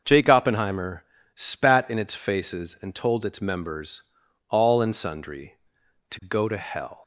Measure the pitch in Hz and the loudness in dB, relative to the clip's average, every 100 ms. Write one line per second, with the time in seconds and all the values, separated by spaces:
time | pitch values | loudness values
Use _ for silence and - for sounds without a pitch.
0 | - 147 143 131 131 107 101 95 90 90 | 6 4 8 6 6 0 0 -2 -6 -8
1 | _ _ _ - - - 139 127 123 113 | _ _ _ -8 -6 2 4 4 2 -4
2 | 98 - - 98 87 90 85 - 98 - | -4 -4 -2 -2 -2 -6 -10 -10 -12 -4
3 | 120 117 107 - 98 90 82 78 78 - | -2 0 -2 -4 -4 -4 -6 -8 -8 -10
4 | _ _ _ _ _ 110 117 120 113 107 | _ _ _ _ _ 2 4 4 2 -2
5 | 90 78 76 71 69 _ _ _ _ _ | -6 -8 -12 -14 -16 _ _ _ _ _
6 | _ - 92 107 107 104 - 80 65 - | _ -16 -4 -2 -2 -4 -8 -10 -10 -14